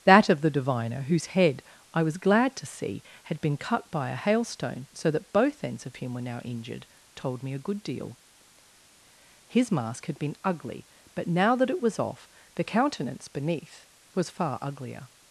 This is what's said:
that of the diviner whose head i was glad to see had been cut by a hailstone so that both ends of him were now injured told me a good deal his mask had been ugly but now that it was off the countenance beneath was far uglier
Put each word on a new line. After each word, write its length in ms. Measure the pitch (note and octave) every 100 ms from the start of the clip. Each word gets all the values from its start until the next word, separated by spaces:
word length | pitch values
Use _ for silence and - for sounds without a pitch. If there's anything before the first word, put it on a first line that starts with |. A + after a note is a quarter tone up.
that 240 | - G3 G#3
of 120 | D#3
the 80 | D#3
diviner 540 | C#3+ B2+ A#2+ A#2 B2+
whose 240 | C3+ E3 -
head 340 | F#3+ F3 C3 - - -
i 80 | E3
was 160 | D#3+ E3
glad 380 | F#3+ G#3 C4
to 100 | -
see 380 | C#3+ - - G2+ - -
had 140 | - D#3
been 180 | D#3 C#3+
cut 340 | - A#3 -
by 180 | D#3+ B2+
a 60 |
hailstone 720 | B2+ G3+ A3+ A#3 - B2 B2 C3+
so 180 | - E3
that 220 | D3+ -
both 300 | G3 C4+ -
ends 220 | B2+ B2
of 120 | C3 -
him 160 | B2+
were 100 | B2
now 160 | B2 A#2+
injured 440 | - A#2+ A#2 B2 - - _
told 280 | - C#3 B2+
me 100 | C3
a 60 | C3+
good 240 | C#3 G#3
deal 340 | - A#2+ A2 A#2+ _ _ _ - _ _ _ _ - _ - - _
his 260 | A3+ B3+
mask 360 | D#3+ A2+ B2 -
had 120 | D3+
been 180 | D3 -
ugly 420 | F#3+ E3+ B2 - - - -
but 140 | - -
now 280 | F3 G#3 B3+
that 140 | B3+
it 100 | F4+
was 180 | A#3 -
off 300 | G#2+ - - - - -
the 80 |
countenance 640 | E3+ G#3+ C#4+ - D3+ - -
beneath 580 | C#3+ D3 D#3 - - - _ _
was 140 | - E3+
far 300 | - E3 B2
uglier 480 | C#3 C#3+ B2 A#2 C3+ _ _